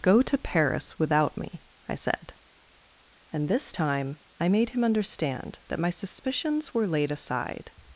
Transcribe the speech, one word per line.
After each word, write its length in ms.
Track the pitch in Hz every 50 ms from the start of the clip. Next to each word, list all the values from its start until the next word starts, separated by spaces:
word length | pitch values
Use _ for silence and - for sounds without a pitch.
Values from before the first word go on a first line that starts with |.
"Go 220 | - 185 196 233 262
to 140 | - -
Paris 600 | 269 - - - 170 156 135 - - - - -
without 400 | - 160 147 151 151 151 - -
me," 260 | - - - - - - - - - -
I 100 | - -
said, 400 | - - - - - - - - - - - - - - - - - - - - - - - - - - -
and 160 | - 147 151 147
this 240 | 196 269 - -
time 480 | - - 160 147 143 139 135 135 151 - - - - -
I 100 | 175 175
made 220 | 196 214 240 233
him 140 | - 240 233
understand 760 | 226 220 214 202 - - - 160 139 127 - - - - - - -
that 120 | - -
my 100 | 170 175
suspicions 840 | 175 - - 185 - - - 262 262 - - 311 302 302 302 - -
were 120 | 233 220
laid 240 | 190 160 151 147 143
aside. 640 | 147 - - - 127 123 - - - - - - - - - - -